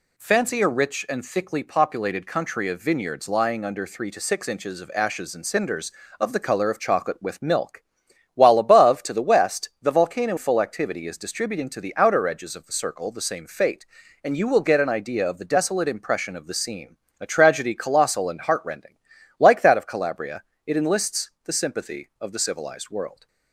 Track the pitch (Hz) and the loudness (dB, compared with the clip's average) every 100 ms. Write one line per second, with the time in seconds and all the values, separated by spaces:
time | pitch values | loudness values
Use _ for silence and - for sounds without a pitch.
0 | _ _ - 220 240 240 190 123 139 - | _ _ 2 2 2 0 0 2 -2 -2
1 | - 131 120 185 180 151 - 160 156 123 | -8 -8 -4 -6 -4 -8 -4 0 0 0
2 | 104 92 90 165 165 117 98 87 127 160 | -4 -4 -6 -6 -4 -4 -4 -4 -2 -2
3 | 90 71 - 104 113 117 101 101 95 - | -2 -8 -2 0 0 -2 -6 -6 -10 -8
4 | 107 - - 196 - 98 104 90 87 104 | -10 -8 -4 -4 -4 -8 -8 -10 -8 -2
5 | 107 - 85 85 87 208 180 85 - - | -2 -4 -12 -10 -4 -4 -2 -6 -8 -16
6 | - - - 233 - 101 104 110 - 92 | -20 -6 -4 -4 -2 0 0 -2 -2 -2
7 | - - 95 - 143 160 - - _ _ | -2 -8 -8 -6 -2 -2 -2 -14 _ _
8 | _ _ _ - 127 113 110 214 127 135 | _ _ _ 6 8 8 8 8 8 4
9 | - 110 143 208 95 - - _ 147 147 | -2 -4 2 4 2 -4 -14 _ 0 2
10 | 170 247 240 170 - 113 101 - 123 87 | 0 0 -4 -2 0 0 0 -4 -6 -6
11 | 82 - 101 - 226 190 135 - 95 - | -10 -10 -12 -8 -6 -6 -8 -10 -8 2
12 | 214 180 90 80 87 - _ - 104 - | 2 4 -2 -4 -12 -14 _ -6 -6 -6
13 | 92 113 - 90 80 - - - - - | -10 -8 -8 -10 -14 -2 -2 -2 -18 -20
14 | - _ 147 143 226 247 156 147 139 110 | -20 _ -6 -4 0 2 4 2 2 -2
15 | 104 117 92 90 92 156 180 185 156 107 | -4 -2 -2 -4 0 0 2 -2 -2 -4
16 | - 113 - 90 78 90 - 98 69 _ | -4 -4 -4 -10 -8 -8 -6 -10 -16 _
17 | _ _ 101 - 160 143 120 110 131 143 | _ _ -6 6 6 6 -4 -4 0 2
18 | 139 - 90 85 - 160 85 76 - _ | 2 0 -4 -4 -2 -2 -2 -10 -14 _
19 | _ _ _ _ 170 240 170 113 - 104 | _ _ _ _ 6 8 6 4 0 -6
20 | 87 80 71 80 _ _ - 151 156 202 | -6 -6 -10 -12 _ _ -4 -2 0 -2
21 | - - - _ - - 151 117 - 73 | -2 -6 -10 _ -8 -4 -4 -6 -10 -14
22 | 69 _ 110 107 - 82 73 65 - 104 | -16 _ -10 -6 -6 -6 -8 -12 -10 -8
23 | 87 - _ _ _ | -8 -12 _ _ _